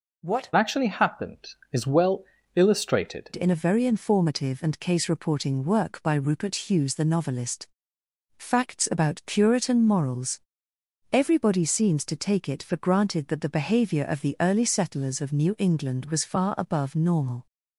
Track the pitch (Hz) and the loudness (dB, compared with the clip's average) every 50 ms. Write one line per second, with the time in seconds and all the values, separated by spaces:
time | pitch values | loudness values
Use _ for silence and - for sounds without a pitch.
0 | _ _ _ _ - 160 208 269 - - - 185 220 - - 277 262 208 - - | _ _ _ _ -6 -4 -4 -4 -4 0 0 0 0 0 -2 -2 -2 -2 2 0
1 | 214 170 - - 104 87 73 _ - - - _ - _ - 127 - 135 135 165 | 0 0 0 -6 -12 -12 -12 _ -20 -20 -20 _ -14 _ -4 -4 -2 2 2 4
2 | 180 185 190 - - _ _ _ _ _ _ 180 180 208 202 - - - - 104 | 4 2 0 -4 -6 _ _ _ _ _ _ 4 4 4 4 2 0 0 0 0
3 | 85 - - - - - - - 175 180 180 160 - 175 196 233 247 254 226 196 | 0 -4 -10 -14 -14 -14 -8 -2 0 0 0 2 0 0 2 2 2 2 0 -2
4 | - - 214 196 175 156 143 - 139 131 131 - - 156 151 _ - 180 180 170 | 2 2 2 4 4 2 0 -2 -4 -4 -4 -2 -2 -4 -4 _ -2 0 0 0
5 | - - 170 - - 165 151 139 - 143 135 135 131 160 214 220 175 80 - - | 0 -2 -4 -2 0 -2 -2 -2 0 -2 -2 -2 0 0 0 0 0 -2 -6 -4
6 | _ 160 151 147 139 147 151 - - 202 - - - - 202 170 139 135 - - | _ 0 0 2 2 0 -2 -2 -2 -6 -6 -8 -2 0 2 2 2 0 -2 0
7 | 156 156 165 170 156 147 127 123 123 123 - - - _ _ _ _ _ _ _ | 0 2 2 0 0 -2 -4 -4 -4 -6 -8 -10 -14 _ _ _ _ _ _ _
8 | _ _ _ _ _ _ _ _ - - - 247 254 - - - - - - 170 | _ _ _ _ _ _ _ _ -4 0 0 0 0 -2 -6 -6 -4 -2 0 0
9 | 160 147 151 - _ - - 208 208 220 240 254 - - 247 240 226 214 208 185 | 0 0 0 -4 _ -4 0 2 4 4 4 2 0 2 2 4 4 4 4 4
10 | 147 131 123 123 127 - - - _ _ _ _ _ _ _ _ _ _ _ _ | 2 0 -2 -4 -6 -8 -8 -10 _ _ _ _ _ _ _ _ _ _ _ _
11 | _ _ - 254 277 - 330 302 - 214 190 185 170 147 - - 220 202 160 143 | _ _ 0 2 2 4 2 2 2 2 2 2 0 0 0 2 2 2 2 0
12 | - - 160 - - 196 208 185 - - 131 - - - 175 160 - 180 185 196 | -2 -4 -8 -6 -2 -2 -2 0 0 -4 -6 -6 -4 -6 -6 -2 0 2 2 2
13 | 208 196 - 165 139 - 160 151 - 151 - 156 143 - 214 240 240 185 170 147 | 2 0 -2 -4 -2 -2 -4 -4 -4 -2 -2 -2 -2 2 2 2 2 2 0 -2
14 | 139 - 160 139 - 143 143 _ 170 180 196 220 240 - - - 180 - - 143 | 0 -2 -4 -2 -2 -4 -2 _ 0 2 2 2 0 0 0 -2 -2 -2 -2 -4
15 | 135 135 131 - 147 135 147 143 151 175 214 - 202 185 165 147 147 131 127 131 | -4 -4 -4 -4 -4 -2 0 0 0 0 0 0 2 2 2 2 0 -4 -4 -4
16 | 127 147 160 151 - - - 190 185 196 - - 180 _ 175 151 139 139 - 156 | -4 -4 -4 -4 -4 -2 -2 -2 0 0 -2 -4 -4 _ -2 -2 -2 -2 -2 0
17 | 160 175 175 160 139 127 120 123 - _ _ _ _ _ _ | 0 2 2 0 0 -2 -6 -8 -12 _ _ _ _ _ _